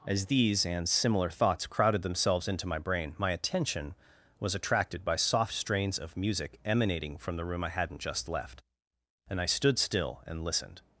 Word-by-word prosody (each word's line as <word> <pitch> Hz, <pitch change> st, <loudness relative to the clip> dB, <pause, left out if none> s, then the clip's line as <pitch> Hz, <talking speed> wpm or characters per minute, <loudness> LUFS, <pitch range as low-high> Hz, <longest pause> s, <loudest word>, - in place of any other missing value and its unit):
As 100 Hz, -1 st, 0 dB
these 105 Hz, -5 st, +4 dB
and 85 Hz, 0 st, -2 dB
similar 95 Hz, -1 st, +4 dB
thoughts -, -, +1 dB
crowded 105 Hz, -2 st, +3 dB
themselves 90 Hz, -1 st, +1 dB
into 95 Hz, -2 st, -3 dB
my 80 Hz, -3 st, -2 dB
brain, 80 Hz, -2 st, -2 dB
my 95 Hz, -2 st, +1 dB
attention 90 Hz, -, -2 dB, 0.5 s
was -, -, -1 dB
attracted -, -, 0 dB
by -, -, +1 dB
soft -, -, +3 dB
strains 100 Hz, -1 st, 0 dB
of 80 Hz, +2 st, -12 dB
music 100 Hz, 0 st, -2 dB
emanating 90 Hz, -10 st, 0 dB
from 95 Hz, -, -6 dB
the 85 Hz, -, -5 dB
room 85 Hz, 0 st, -4 dB
I 85 Hz, -, -2 dB
hadn't 90 Hz, -1 st, -4 dB
just -, -, -3 dB
left, -, -, -6 dB, 0.7 s
and 95 Hz, -, -4 dB
I 90 Hz, -, 0 dB
stood 140 Hz, +8 st, +4 dB
still -, -, 0 dB
and 80 Hz, 0 st, -8 dB
listened. 85 Hz, -1 st, -2 dB
90 Hz, 180 wpm, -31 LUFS, 85-100 Hz, 0.7 s, these